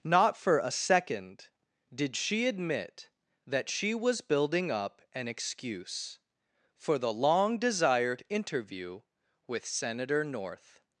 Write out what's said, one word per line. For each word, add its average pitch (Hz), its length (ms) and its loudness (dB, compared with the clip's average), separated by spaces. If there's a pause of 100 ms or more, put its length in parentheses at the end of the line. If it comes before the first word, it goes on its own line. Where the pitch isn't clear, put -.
Not 180 320 6
for 170 220 4
a 127 140 0
second 104 760 0 (440)
did 135 220 -2
she 226 320 0
admit 170 600 -4 (360)
that 131 240 -2
she 208 240 -2
was 233 280 0
building 151 500 2
up 101 320 -4 (100)
an 127 140 -6
excuse - 920 -8 (580)
for 156 220 0
the 120 160 0
long 180 460 4
desired 135 680 2
interview 101 760 -6 (440)
with 117 180 -4
Senator 127 600 -4
North. 101 580 -10 (180)